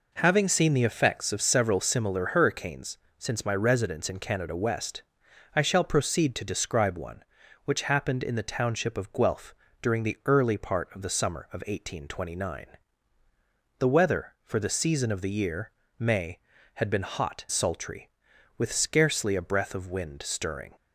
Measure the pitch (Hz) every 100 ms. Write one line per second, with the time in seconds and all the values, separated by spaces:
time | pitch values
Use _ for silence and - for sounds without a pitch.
0 | _ - 170 196 196 - 160 135 117 -
1 | 127 - - 101 - 131 113 95 - 127
2 | 107 92 92 175 135 - 92 65 64 -
3 | _ _ - 113 107 101 113 123 104 80
4 | - 95 - 101 85 85 110 95 - -
5 | _ _ _ - _ - 143 185 170 151
6 | - - 151 - 101 92 - 117 101 87
7 | 62 57 _ _ - - - 139 - 143
8 | - 127 - 117 - - 120 113 113 104
9 | 95 - 107 - - _ _ _ 123 113
10 | 110 - - 139 120 104 - 92 - 95
11 | 95 - 98 80 - 90 - 101 - 85
12 | 71 - 87 87 95 67 - - _ _
13 | _ _ _ _ _ _ _ _ 127 143
14 | 180 95 - _ _ 110 98 - 165 151
15 | 120 98 98 104 95 80 110 _ _ _
16 | 117 104 82 - _ _ _ - 107 104
17 | 95 - 110 - - - 95 82 - -
18 | - _ _ _ _ _ 120 - - 156
19 | 156 - 107 95 87 98 - 98 92 92
20 | 80 71 - - 85 69 50 - _